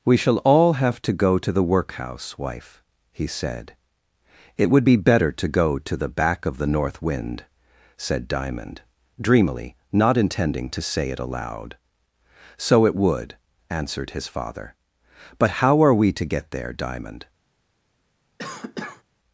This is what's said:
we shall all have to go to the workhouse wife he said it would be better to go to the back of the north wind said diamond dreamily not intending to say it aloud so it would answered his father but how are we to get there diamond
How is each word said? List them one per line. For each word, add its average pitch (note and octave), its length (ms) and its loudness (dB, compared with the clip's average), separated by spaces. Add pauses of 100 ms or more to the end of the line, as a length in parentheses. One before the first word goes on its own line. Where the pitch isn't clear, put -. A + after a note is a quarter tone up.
we B2 140 4
shall A#2+ 200 2
all D#3+ 360 4
have B2+ 300 -2
to A2 100 -2
go F#2 240 2
to F#2 140 -2
the F#2 120 2
workhouse D2 720 -4
wife B1+ 460 -10 (300)
he - 160 -6
said A#1 480 -10 (840)
it F#2+ 140 4
would C3 160 6
be B2+ 100 8
better G2 380 4
to - 160 -4
go D#2 280 2
to - 200 -6
the C#2+ 120 -4
back D#2+ 360 -2
of C2+ 120 -4
the D2 100 -2
north D2 360 -2
wind A#1+ 420 -6 (520)
said C2 320 -6
diamond C2 540 -8 (380)
dreamily D#2+ 540 2 (160)
not A2 260 4
intending D#2+ 520 0
to - 120 -8
say C#2 300 -4
it B1+ 80 -6
aloud A#1 580 -10 (800)
so A#2 300 4
it F#2 80 4
would D#2 400 0 (340)
answered D2+ 420 -6
his - 180 -10
father A1+ 460 -10 (640)
but G#2+ 220 0
how D3 240 4
are C#3 120 6
we G#2 180 4
to - 120 -4
get D2+ 260 -6
there B1 200 -8
diamond A#1+ 560 -10 (2000)